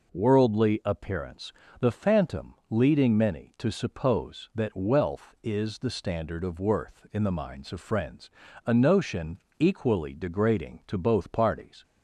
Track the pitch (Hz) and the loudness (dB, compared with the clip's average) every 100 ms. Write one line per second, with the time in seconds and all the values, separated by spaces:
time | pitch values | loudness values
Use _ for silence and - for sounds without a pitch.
0 | _ - 117 135 127 104 110 107 104 101 | _ -2 4 6 6 4 2 2 -2 -4
1 | - 92 64 - - _ - - 123 - | -4 -6 -6 -14 -20 _ -20 -2 -2 0
2 | 196 214 180 80 64 - _ 110 135 151 | 2 2 2 -4 -10 -20 _ 2 4 4
3 | 127 107 110 76 - - 113 - 117 - | 4 4 2 0 -12 -6 -6 -4 -8 -2
4 | 131 98 - - - 110 110 95 98 143 | 0 0 -4 -16 -12 -6 -6 -4 0 0
5 | 98 69 - _ 117 104 110 - 127 - | 0 -6 -16 _ -6 -4 -4 -6 -8 -6
6 | 101 85 82 85 92 85 98 95 - _ | -6 -6 -6 -6 -6 -4 -2 -2 -4 _
7 | - 107 104 85 65 69 69 95 - 104 | -8 -2 -2 -2 -6 -12 -12 -14 -4 -4
8 | 71 62 - _ - - - 117 135 196 | -4 -12 -20 _ -20 -10 0 4 4 4
9 | - 92 80 98 _ _ 175 196 127 101 | 0 -6 -8 -10 _ _ 0 0 0 0
10 | 73 71 92 87 110 107 73 - - 98 | -2 -8 -6 0 2 0 -4 -14 -8 -2
11 | 113 110 - - 113 85 - - _ _ | 0 0 0 0 0 0 -10 -20 _ _